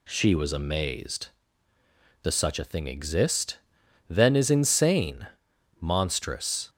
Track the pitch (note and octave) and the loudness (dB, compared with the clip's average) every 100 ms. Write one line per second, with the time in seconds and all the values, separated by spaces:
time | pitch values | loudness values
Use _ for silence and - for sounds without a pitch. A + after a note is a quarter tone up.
0 | - - A2 E2 D2 C#2+ C#2+ D#2 D2 A1+ | -8 0 2 2 0 -4 -4 -2 -4 -6
1 | - - - _ _ _ _ _ _ _ | -10 -12 -12 _ _ _ _ _ _ _
2 | _ _ - - D#2+ - - E2 C#2+ C2+ | _ _ -4 0 -2 -4 -6 -6 -8 -8
3 | C#2+ E2 D3 - - - _ _ _ _ | -4 0 2 0 -4 -10 _ _ _ _
4 | _ F2+ B2 C#3 C3 C#3+ C#3+ - D3+ F#3 | _ 4 6 6 4 2 4 4 4 2
5 | D#2+ B1+ - _ _ _ _ _ E2 F2+ | -2 -6 -16 _ _ _ _ _ 0 0
6 | F#2 - - A#1+ - - - | 2 -2 -6 -8 -6 -6 -8